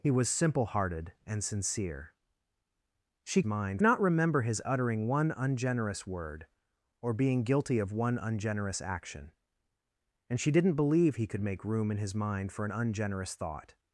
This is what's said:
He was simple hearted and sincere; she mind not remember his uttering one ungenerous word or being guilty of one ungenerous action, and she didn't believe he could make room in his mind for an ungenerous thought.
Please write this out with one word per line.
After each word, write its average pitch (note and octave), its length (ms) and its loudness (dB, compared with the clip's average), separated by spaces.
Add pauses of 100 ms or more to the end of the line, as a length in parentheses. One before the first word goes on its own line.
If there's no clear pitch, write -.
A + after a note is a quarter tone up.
He D3+ 80 2
was B2 200 4
simple D3 360 2
hearted F2 480 -2 (140)
and G#2+ 160 -4
sincere; F2+ 720 -4 (1080)
she - 220 2
mind G#2 380 0
not A#3 180 4
remember E3 400 4
his A2+ 240 0
uttering A#2 420 0
one D3 300 2
ungenerous B2 680 -2
word D#2+ 400 -8 (560)
or A#2+ 100 -2
being B2+ 300 2
guilty C3 360 2
of G2+ 140 -2
one A#2 240 0
ungenerous G#2 640 -4
action, D#2+ 520 -8 (1000)
and A#2+ 100 0
she D3+ 100 2
didn't E3+ 260 4
believe D3+ 400 4
he A2 100 0
could G2+ 160 -4
make G2 200 -4
room G#2+ 280 0
in G#2 80 -2
his G2+ 160 -4
mind G2+ 380 -2
for G#2+ 120 -6
an G#2 80 -4
ungenerous G#2 600 -2
thought. D#2 400 -8 (180)